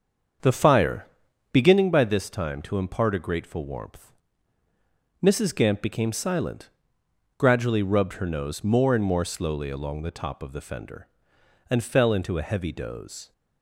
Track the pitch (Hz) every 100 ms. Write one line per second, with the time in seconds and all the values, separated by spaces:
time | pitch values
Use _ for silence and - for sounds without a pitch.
0 | _ _ _ _ 135 - 160 127 76 64
1 | - _ _ _ _ 135 135 196 190 160
2 | 110 104 - - 80 69 - 101 92 -
3 | 113 98 80 85 - 87 71 64 50 -
4 | - _ _ _ _ _ _ _ _ _
5 | _ _ 185 202 202 - 113 101 110 -
6 | 113 110 - 180 76 57 - _ _ _
7 | _ _ _ _ 131 123 120 110 95 104
8 | 95 - 90 78 71 78 104 120 131 120
9 | 101 87 87 - 82 73 71 67 71 76
10 | 82 - 76 65 69 69 - 60 52 -
11 | - _ _ _ _ _ _ 127 - 139
12 | 117 101 90 85 76 101 82 65 60 58
13 | 50 - - _ _ _